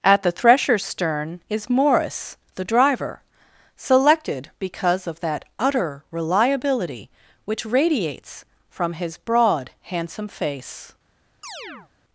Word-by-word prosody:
At 200 Hz, 0 st, +6 dB
the 175 Hz, -, +3 dB
thresher's 240 Hz, +2 st, +5 dB
stern 160 Hz, 0 st, -4 dB
is 215 Hz, +2 st, -4 dB
Morris, 270 Hz, +4 st, +1 dB, 0.2 s
the 185 Hz, -, -5 dB
driver, 255 Hz, +6 st, +2 dB, 0.5 s
selected 265 Hz, -, +3 dB
because 185 Hz, -1 st, -1 dB
of 165 Hz, -2 st, -7 dB
that 160 Hz, -3 st, -4 dB
utter 210 Hz, -, -1 dB
reliability 190 Hz, -, 0 dB, 0.3 s
which 215 Hz, +2 st, -4 dB
radiates 250 Hz, -, -1 dB, 0.2 s
from 170 Hz, -1 st, -4 dB
his 170 Hz, -1 st, -6 dB
broad, 230 Hz, -, +1 dB
handsome 175 Hz, +4 st, -6 dB
face. 140 Hz, -9 st, -7 dB
195 Hz, 105 wpm, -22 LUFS, 165-245 Hz, 0.5 s, At